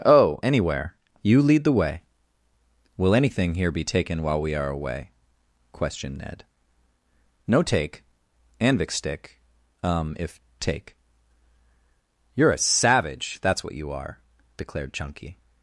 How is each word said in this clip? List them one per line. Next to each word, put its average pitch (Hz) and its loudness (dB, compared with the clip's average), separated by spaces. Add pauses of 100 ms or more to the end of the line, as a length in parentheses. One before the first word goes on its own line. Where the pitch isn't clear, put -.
"Oh, 120 6
anywhere. 87 0 (260)
You 117 6
lead 147 4
the 151 4
way. 82 0 (920)
Will 92 2
anything 104 2
here 90 0
be 80 -4
taken 85 -2
while 76 -2
we 78 -2
are 71 -4
away?" 69 -8 (640)
questioned 73 -6
Ned. - -14 (1040)
"No 135 4
take. 78 -2 (560)
Anvik 113 0
stick - -10 (420)
um 82 -2
if - -10 (200)
take." - -6 (1400)
"You're 135 4
a - -2
savage, 92 0
that's 92 0
what - -12
you 76 -8
are," 69 -12 (340)
declared - -10
Chunky. 76 -12 (280)